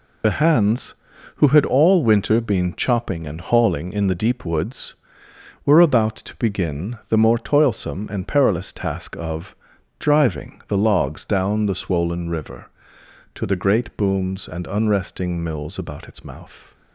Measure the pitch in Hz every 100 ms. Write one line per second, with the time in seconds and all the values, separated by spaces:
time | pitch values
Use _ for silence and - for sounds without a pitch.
0 | _ _ 107 95 160 143 101 117 - -
1 | _ - - _ 127 147 95 131 165 190
2 | 117 104 - 113 113 95 90 - - 120
3 | - 85 78 80 - 120 113 76 87 95
4 | 98 87 110 123 87 80 101 - - -
5 | _ _ - - - - - 151 165 127
6 | 110 - - - 113 101 82 71 98 117
7 | _ 110 113 117 - 147 147 - - 76
8 | 107 101 92 143 127 85 - - 85 76
9 | - - 82 80 85 - _ _ _ _
10 | - 147 131 80 52 - - 98 110 95
11 | 71 76 - 98 95 107 107 90 - 90
12 | 85 87 85 82 - 62 - _ _ -
13 | - - _ - 98 92 98 110 123 -
14 | 98 95 92 95 - 87 82 101 110 101
15 | 92 - 90 87 85 78 76 - 80 73
16 | - - 73 69 85 - - _ _